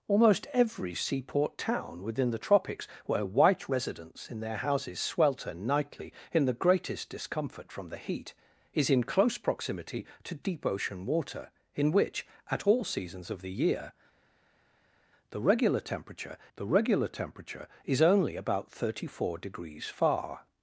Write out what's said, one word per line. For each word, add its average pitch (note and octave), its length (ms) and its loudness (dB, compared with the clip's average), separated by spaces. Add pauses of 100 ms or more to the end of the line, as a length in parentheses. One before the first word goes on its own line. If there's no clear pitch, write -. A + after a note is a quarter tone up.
Almost G#3+ 440 6
every A3 440 0
seaport C#3 640 -2
town D#3+ 440 -4
within A#2 300 0
the A2+ 80 -2
tropics - 480 2 (180)
where G#2+ 200 0
white C#3 440 4
residents - 600 -4
in A2+ 80 -6
their A2 180 -4
houses C#3 420 -2
swelter C#3+ 540 0
nightly G#2+ 580 -2 (220)
in D3+ 120 4
the B2+ 80 2
greatest F3 560 0
discomfort - 640 -8
from F2+ 180 -8
the E2+ 100 -8
heat - 340 -6 (400)
is C#3+ 160 2
in B2+ 140 6
close A3+ 340 2
proximity - 680 -4 (180)
to - 120 -8
deep E3 300 -6
ocean G2 400 -2
water, A#2+ 460 -4 (240)
in D3 160 2
which, - 340 0 (240)
at - 160 -4
all A#3 180 4
seasons F#2 460 -6
of F#2+ 120 -6
the F#2 100 -8
year, G#2+ 420 -2 (1400)
the G#2+ 120 -6
regular F#3 380 4
temperature - 580 -8 (180)
the G2+ 120 -6
regular F3+ 400 2
temperature - 600 -8 (160)
is C3+ 180 2
only E3 340 4
about G2+ 340 -2
thirty - 360 -4
four F2 320 -4
degrees E2 480 -10
Fahr. G2+ 580 0 (180)